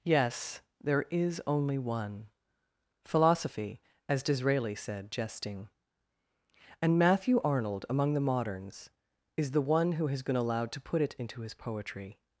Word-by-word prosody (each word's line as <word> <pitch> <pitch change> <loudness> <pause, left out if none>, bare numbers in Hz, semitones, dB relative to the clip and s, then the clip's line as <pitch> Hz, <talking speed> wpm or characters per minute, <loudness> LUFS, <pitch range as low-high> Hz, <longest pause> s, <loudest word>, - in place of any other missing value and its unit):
Yes, 140 -8 +2 0.2
there 145 0 +3
is 175 0 0
only 145 -1 +1
one 110 -4 -5 0.8
Philosophy, 160 -9 +2 0.3
as 140 -2 +1
Disraeli 135 -6 +1
said, 105 0 -8
jesting; 105 -3 -6 1.1
and 165 0 +5
Matthew 190 +8 +6
Arnold, 110 -9 0
among 140 +3 +2
the 145 - +2
moderns, 110 -8 -3 0.5
is 150 -4 0
the 150 +1 +4
one 160 +5 +3
who 160 -1 0
has 135 -2 -3
been 135 -1 0
allowed 115 -1 0
to 145 - -7
put 165 +4 -1
it 145 - 0
into 120 0 -8
his 110 -1 -8
poetry. 105 -3 -9
135 Hz, 140 wpm, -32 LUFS, 110-150 Hz, 1.1 s, Matthew